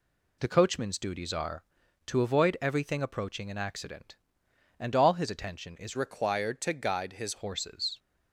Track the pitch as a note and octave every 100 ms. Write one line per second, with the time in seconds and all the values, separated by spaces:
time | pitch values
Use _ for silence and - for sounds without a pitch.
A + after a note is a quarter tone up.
0 | _ _ _ _ - - F3+ - G#2+ F#2+
1 | G2 F2 E2+ E2+ D#2 D#2+ _ _ _ _
2 | - B2+ A#2+ C#3 E3+ - C#3 D3 C#3+ D3
3 | C#3 - G2 - G2+ G2+ G2+ - F2 D#2
4 | - - _ _ _ _ _ _ A#2+ C3
5 | D3+ F3 D3 G2 G2 F2 F2+ E2+ G#2 B2+
6 | C3 - G#2+ G#2 G#2 C3 - D#3 A2+ F#2
7 | F#2+ - G#2+ - G#2 F#2 - - - -
8 | _ _ _